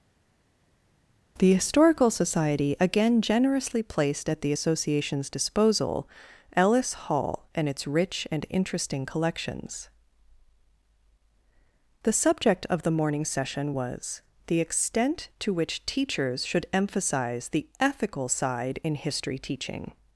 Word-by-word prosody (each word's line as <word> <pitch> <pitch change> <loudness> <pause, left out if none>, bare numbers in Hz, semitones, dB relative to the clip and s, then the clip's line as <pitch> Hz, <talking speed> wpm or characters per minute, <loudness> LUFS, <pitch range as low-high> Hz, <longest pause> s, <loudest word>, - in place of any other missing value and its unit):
The 190 -1 +7
Historical 290 - +6
Society 150 -8 +1
again 215 +6 +4
generously 240 +2 +2
placed 145 -7 -2
at 155 -1 -2
the 145 0 0
Association's 145 -2 -1
disposal 210 +10 +1 0.5
Ellis 230 +8 +4
Hall - - -4
and 160 -2 -1
its 140 - -4
rich 165 +6 -1
and 155 -2 -3
interesting 180 -7 -2
collections. 165 +4 -5 2.1
The 225 - +2
subject 255 - +3
of 180 -3 -1
the 170 - +1
morning 155 -1 0
session 140 0 -3
was 125 -2 -6 0.2
"The 170 -1 +1
Extent 240 - 0
to 210 - -1
Which 165 -4 -3
Teachers 145 - -1
Should 175 -3 -1
Emphasize 145 - -1
the 155 -3 -2
Ethical 225 - -1
Side 130 -1 -1
in 160 -1 -1
History 140 -1 -4
Teaching." 135 0 -8
165 Hz, 115 wpm, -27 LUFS, 145-215 Hz, 2.1 s, The